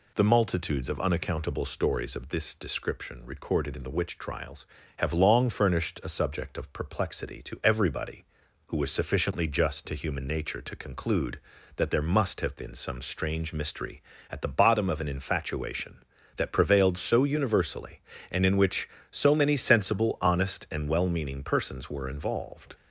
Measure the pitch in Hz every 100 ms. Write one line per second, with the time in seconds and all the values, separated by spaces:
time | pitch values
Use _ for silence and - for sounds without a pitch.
0 | _ - 107 117 110 92 - 69 64 76
1 | 92 85 - 80 78 71 71 - 78 64
2 | 60 - 60 82 - - - - - -
3 | - 62 58 67 - 87 71 67 64 76
4 | 85 - - 57 - 73 - - - -
5 | 80 85 95 117 127 - 98 85 - -
6 | - - 73 71 64 - 67 - - -
7 | 92 - - 57 - - 110 110 92 65
8 | 55 - _ _ _ _ _ 78 71 -
9 | 87 98 - 80 80 73 78 - - 67
10 | 80 69 65 78 76 60 - - - 65
11 | 117 98 64 - _ - - - 80 78
12 | 78 101 - - 71 - 60 - - 64
13 | - - 78 80 78 78 73 - 57 -
14 | _ - - - 71 65 104 110 95 78
15 | 73 69 - 87 - 65 57 - - -
16 | _ _ _ - 85 - 82 101 95 90
17 | - 120 139 147 127 104 82 - - -
18 | _ - - 92 95 98 95 - - -
19 | _ - 143 151 147 143 - 117 - 98
20 | 113 - 90 87 95 - - 78 76 80
21 | 90 85 73 67 69 139 - 65 62 71
22 | 67 71 95 104 - - - - _